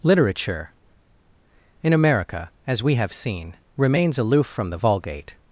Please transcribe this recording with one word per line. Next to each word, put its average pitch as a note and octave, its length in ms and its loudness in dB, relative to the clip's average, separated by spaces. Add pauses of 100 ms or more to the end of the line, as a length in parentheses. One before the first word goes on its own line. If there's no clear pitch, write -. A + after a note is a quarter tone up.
Literature G#2 680 0 (1120)
in E3 80 2
America, A#2+ 600 0 (140)
as A#2+ 160 -2
we C#3+ 120 2
have A2+ 180 0
seen, E2+ 440 -8 (200)
remains C#3 420 2
aloof B2+ 280 2
from G2 240 -6
the E2 80 -8
vulgate. E2+ 600 -2 (160)